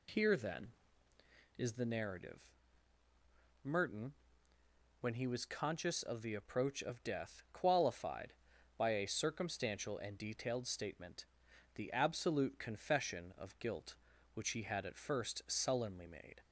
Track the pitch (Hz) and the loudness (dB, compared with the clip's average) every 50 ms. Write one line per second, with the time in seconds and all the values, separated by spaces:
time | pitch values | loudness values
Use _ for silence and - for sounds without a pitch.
0 | _ - - 214 214 214 202 143 110 95 85 64 - - - _ _ _ _ _ | _ 0 2 4 6 6 6 4 4 -2 -4 -4 -8 -10 -14 _ _ _ _ _
1 | _ _ _ - _ - - - - _ _ - 127 120 113 123 123 117 117 113 | _ _ _ -20 _ -20 -20 -20 -20 _ _ -2 -2 0 0 0 0 2 2 0
2 | 110 101 92 87 87 - 50 - - - - _ _ _ _ _ _ _ _ _ | 0 0 -2 -4 -8 -10 -12 -14 -18 -20 -20 _ _ _ _ _ _ _ _ _
3 | _ _ _ _ _ - - - - - _ - - 135 151 175 175 127 101 104 | _ _ _ _ _ -20 -20 -20 -20 -20 _ -10 -4 0 2 2 2 2 0 -4
4 | 113 135 147 _ - - - - _ _ - _ _ _ _ _ - _ _ _ | -6 -6 -8 _ -20 -20 -20 -20 _ _ -20 _ _ _ _ _ -20 _ _ _
5 | - 123 113 120 131 127 120 120 - - - - 147 147 165 165 - 175 170 - | -2 -2 0 0 0 0 0 -2 -2 -4 -2 -2 0 0 0 0 0 0 0 0
6 | - - 120 117 110 113 107 101 - - - 123 131 139 135 - - - 123 117 | -2 -2 -4 -2 -2 -2 -2 -2 -4 0 2 2 2 2 0 -2 -4 -4 -6 -4
7 | _ 117 98 82 82 - - - - _ - - - 180 180 180 165 123 - - | _ -2 -2 -2 -4 -6 -10 -18 -20 _ -6 2 4 6 8 8 6 6 4 2
8 | - 80 65 55 - - - _ _ - - - - - _ - 117 113 110 101 | -4 -4 -4 -4 -8 -10 -14 _ _ -20 -20 -20 -20 -20 _ 2 4 4 6 4
9 | 101 98 - - - 156 151 - 180 165 - - - 113 101 98 - 107 104 - | 2 0 0 0 0 0 0 0 -4 -4 0 0 0 0 0 0 -2 -4 -4 -4
10 | 95 104 101 98 107 107 110 - - 120 117 127 123 - - - 107 101 - - | -4 -6 -6 -4 -6 -6 -6 -2 0 0 0 0 0 -4 -4 -2 -2 -4 -4 -8
11 | 87 87 87 - - _ _ _ _ - - - - _ _ - 107 - - 123 | -12 -12 -10 -12 -14 _ _ _ _ -20 -20 -20 -20 _ _ -8 -6 -2 2 2
12 | 143 160 170 - - 180 156 143 135 127 - - - 120 107 - - - 151 139 | 2 2 2 2 0 4 4 4 4 2 0 -4 -6 -6 -6 -6 0 2 2 2
13 | - - - 87 87 90 - - 92 95 - _ - 117 98 78 - - - - | 2 0 -4 -6 -8 -10 -10 -12 -12 -12 -10 _ -4 -2 -2 -4 -8 -12 -18 -18
14 | - - - - - _ - 113 107 - - 113 104 101 107 98 95 92 - - | -20 -20 -20 -20 -20 _ -8 -4 -4 -2 -2 -4 -2 0 -2 0 -2 -4 -8 -8
15 | - - 147 127 107 - - - - - - - - - 131 123 117 104 92 90 | -4 0 0 0 0 -2 -4 -6 -6 -4 -2 0 2 4 4 4 2 0 -4 -8
16 | 85 85 82 - - - - - - _ | -10 -12 -12 -14 -14 -16 -18 -18 -20 _